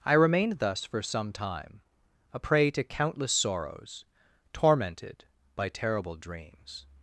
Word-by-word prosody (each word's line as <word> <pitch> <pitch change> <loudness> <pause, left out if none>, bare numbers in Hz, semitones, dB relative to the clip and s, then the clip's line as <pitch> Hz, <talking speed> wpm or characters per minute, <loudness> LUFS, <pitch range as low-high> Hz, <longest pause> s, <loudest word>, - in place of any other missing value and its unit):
I 145 - +2
remained 175 +6 +5
thus 100 -2 -1
for 110 - -5
some 105 0 -4
time 95 -6 -9 0.5
a - - -7
prey 150 -1 +4
to 140 - -2
countless 150 -2 -2
sorrows, - - -2 0.5
tormented 135 - +1 0.3
by - - -3
terrible 105 -7 -4
dreams. 80 -4 -14
110 Hz, 130 wpm, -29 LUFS, 90-150 Hz, 0.5 s, remained